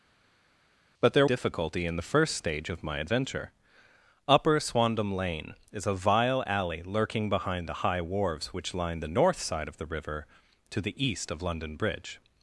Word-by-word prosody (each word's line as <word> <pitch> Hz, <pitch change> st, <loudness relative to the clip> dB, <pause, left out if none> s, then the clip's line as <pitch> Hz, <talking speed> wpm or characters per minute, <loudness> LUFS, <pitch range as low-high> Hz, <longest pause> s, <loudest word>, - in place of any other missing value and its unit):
But 120 Hz, -, +6 dB
there 140 Hz, -1 st, +8 dB
difficulty 90 Hz, -, -1 dB
in 85 Hz, 0 st, -3 dB
the 85 Hz, -, -3 dB
first 155 Hz, +1 st, +3 dB
stage 75 Hz, -1 st, -3 dB
of 85 Hz, -, -6 dB
my 75 Hz, -2 st, -4 dB
adventure. 120 Hz, -, -2 dB, 0.7 s
Upper 150 Hz, +2 st, +7 dB
Swandam 115 Hz, -6 st, +1 dB
Lane 90 Hz, -5 st, -4 dB, 0.2 s
is -, -, -8 dB
a 100 Hz, -, +2 dB
vile 115 Hz, +7 st, +4 dB
alley 90 Hz, -5 st, -1 dB
lurking 110 Hz, +3 st, -1 dB
behind 90 Hz, -4 st, -1 dB
the -, -, -5 dB
high 90 Hz, -3 st, +2 dB
wharves 85 Hz, -3 st, -2 dB
which 90 Hz, -1 st, -6 dB
line 85 Hz, -2 st, -3 dB
the 80 Hz, -, -6 dB
north -, -, +4 dB
side -, -, -3 dB
of -, -, -13 dB
the -, -, -8 dB
river 75 Hz, 0 st, -7 dB, 0.4 s
to -, -, -3 dB
the -, -, -4 dB
east 120 Hz, -10 st, -1 dB
of 75 Hz, -, -6 dB
London 80 Hz, -3 st, -5 dB
Bridge. -, -, -4 dB
95 Hz, 175 wpm, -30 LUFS, 80-115 Hz, 0.7 s, there